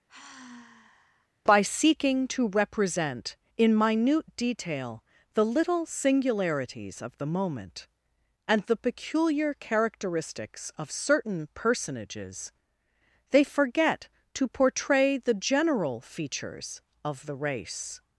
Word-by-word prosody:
By 205 Hz, -1 st, +9 dB
seeking 270 Hz, +3 st, +3 dB
to 240 Hz, -3 st, +2 dB
represent 185 Hz, -, -1 dB, 0.2 s
in 225 Hz, -1 st, +6 dB
minute 225 Hz, +8 st, +3 dB
detail 150 Hz, -, -5 dB, 0.3 s
the 215 Hz, -1 st, +5 dB
little 330 Hz, +8 st, +1 dB
singularities 175 Hz, -, -1 dB
of 115 Hz, +3 st, -12 dB
the 140 Hz, -, -5 dB
moment 155 Hz, -, -5 dB, 0.6 s
and 215 Hz, 0 st, +3 dB
the 230 Hz, -, +1 dB
peculiar 300 Hz, +6 st, -1 dB
characteristics 190 Hz, -, -3 dB
of 155 Hz, -3 st, -9 dB
certain 210 Hz, -, 0 dB
personages, 110 Hz, -, -4 dB, 0.8 s
they 275 Hz, +2 st, +7 dB
forget 285 Hz, +2 st, +1 dB, 0.2 s
to 270 Hz, -, 0 dB
portray 270 Hz, +2 st, +3 dB
the 240 Hz, 0 st, +1 dB
general 255 Hz, -, +1 dB
features 145 Hz, 0 st, -8 dB, 0.2 s
of 150 Hz, 0 st, -7 dB
the 145 Hz, -, -7 dB
race. 140 Hz, -6 st, -6 dB
215 Hz, 100 wpm, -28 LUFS, -, 0.8 s, By